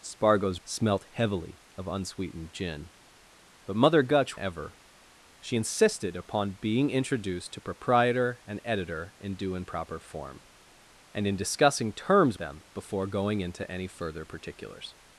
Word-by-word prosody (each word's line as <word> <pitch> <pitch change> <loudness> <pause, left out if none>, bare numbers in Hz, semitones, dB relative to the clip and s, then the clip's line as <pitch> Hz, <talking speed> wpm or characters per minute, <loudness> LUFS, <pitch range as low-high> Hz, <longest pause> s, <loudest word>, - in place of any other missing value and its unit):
Spargo's 100 -4 +3
smelt 100 -4 0
heavily 95 -6 -2 0.2
of 95 0 -10
unsweetened 90 -3 -7
gin, 85 -6 -7 0.7
but 95 - -6
Mother 150 +4 +8
Gutch 140 0 +3
ever. 90 -6 -7 0.6
She 120 - -3
insisted 120 - +2
upon 100 +2 -3
being 115 +8 +2
introduced 130 -9 -2
to - - -10
proprietor 120 0 +2
and 105 -1 -8
editor 95 -5 -4
in 100 -1 -7
due 95 0 -5
and 90 0 -7
proper - - -7
form, - - -13 0.7
and 105 -1 -2
in 100 - +1
discussing 120 +3 +3
terms 145 - +5
them 80 -3 -10
before 95 -1 -4
going 100 +1 -1
into 90 -1 -7
any 95 0 -6
further 85 -3 -8
particulars. - - -13
100 Hz, 140 wpm, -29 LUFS, 90-120 Hz, 0.7 s, Mother